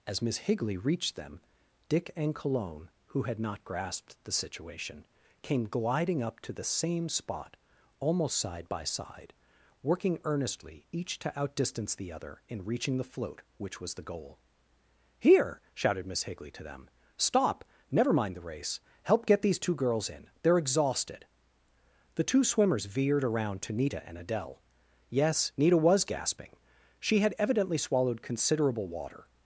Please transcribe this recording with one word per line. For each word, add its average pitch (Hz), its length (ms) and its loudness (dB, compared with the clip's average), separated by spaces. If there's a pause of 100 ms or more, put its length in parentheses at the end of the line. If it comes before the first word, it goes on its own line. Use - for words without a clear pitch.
As 101 140 -4
Miss 113 180 -2
Higley 107 380 -2
reached 135 380 -2
them, 73 260 -14 (460)
Dick 170 280 0
and 151 180 -2
Cologne, 95 560 -4 (180)
who 135 160 -2
had 113 160 -4
not 107 240 -4
grasped 92 600 -8
the 104 80 -8
situation, 78 760 -8 (360)
came 120 280 0
gliding 135 540 0
up 113 180 -6
to - 120 -10
the - 100 -8
same 170 460 -2
spot, - 480 -6 (420)
almost 160 380 0
side 85 300 -6
by 82 160 -6
side, - 500 -10 (500)
working 170 400 0
earnestly, 123 680 -4
each - 280 -6
to 147 200 -6
outdistance 135 560 -2
the 90 160 -8
other 76 360 -12
in 98 180 -8
reaching 123 320 -2
the 127 60 -2
float 104 380 -8 (160)
which - 220 -8
was 87 140 -8
the - 80 -10
goal. 78 380 -10 (800)
"Here!" 285 420 6 (140)
shouted 95 320 0
Miss 92 160 -4
Higley 80 260 -10
to - 140 -14
them. 69 260 -14 (260)
"Stop! - 480 2 (280)
Never 226 220 4
mind 104 220 2
the 87 60 -12
race! 78 380 -8 (240)
Help 226 240 4
get 202 160 6
these 196 160 2
two 175 160 0
girls 120 340 0
in. 76 220 -14 (100)
They're 175 160 6
exhausted!" 143 680 0 (880)
The - 80 0
two 262 200 4
swimmers 185 420 4
veered 135 380 2
around 110 400 0
to - 100 -6
Nita 113 340 0
and 85 100 -12
Adele. 87 460 -6 (480)
Yes, 151 440 2
Nita 165 220 6
was 170 280 6
gasping! - 520 -6 (420)
She 214 200 2
had 208 180 2
evidently 202 400 2
swallowed 127 460 2
considerable 123 640 2
water. 80 400 -10 (180)